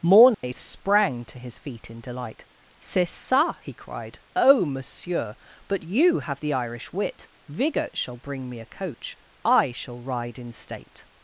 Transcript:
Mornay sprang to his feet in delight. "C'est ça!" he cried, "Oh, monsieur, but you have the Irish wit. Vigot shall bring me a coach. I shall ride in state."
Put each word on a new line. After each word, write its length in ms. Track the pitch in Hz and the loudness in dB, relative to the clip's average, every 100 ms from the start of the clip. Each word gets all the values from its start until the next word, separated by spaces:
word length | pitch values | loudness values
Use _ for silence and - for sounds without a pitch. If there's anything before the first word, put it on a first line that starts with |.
Mornay 480 | 170 202 254 226 123 | 8 10 10 6 -2
sprang 760 | - - - 190 208 190 123 | -2 -2 -2 2 2 2 -2
to 120 | 120 127 | -8 -10
his 200 | 123 - | -12 -10
feet 320 | - 117 - | -10 -10 -12
in 100 | 117 | -12
delight. 460 | 120 123 117 - - _ _ _ | -8 -8 -8 -10 -20 _ _ _
"C'est 240 | - 185 | -2 0
ça!" 540 | 175 - - 262 320 - | 0 -2 0 2 2 -4
he 120 | - | -12
cried, 460 | 123 - 120 113 - _ | -12 -10 -10 -10 -14 _
"Oh, 300 | - 254 269 | 4 6 6
monsieur, 720 | 156 135 127 - 170 170 113 110 - - - | 4 -2 -6 -8 -2 -2 -2 -8 -18 -20 -4
but 160 | 196 | -4
you 360 | 160 208 - 170 | 0 2 4 2
have 200 | 127 139 | -2 -4
the 140 | 151 | -2
Irish 400 | 135 120 120 - | -2 -2 -8 -8
wit. 340 | 180 202 - - _ - | -4 -4 -4 -14 _ -14
Vigot 480 | 156 294 196 120 - | -2 0 0 -4 -6
shall 180 | - | -6
bring 320 | 123 - 135 127 | -8 -8 -8 -6
me 140 | 120 | -8
a 40 | |
coach. 520 | 113 - 190 117 - - _ _ | -12 -6 -6 -6 -12 -14 _ _
I 300 | - 247 143 | 2 4 2
shall 260 | 117 - 123 | -4 -10 -8
ride 400 | 120 123 120 120 | -4 -4 -4 -8
in 140 | 120 | -10
state." 520 | 120 - 117 123 - - _ | -8 -8 -10 -10 -16 -16 _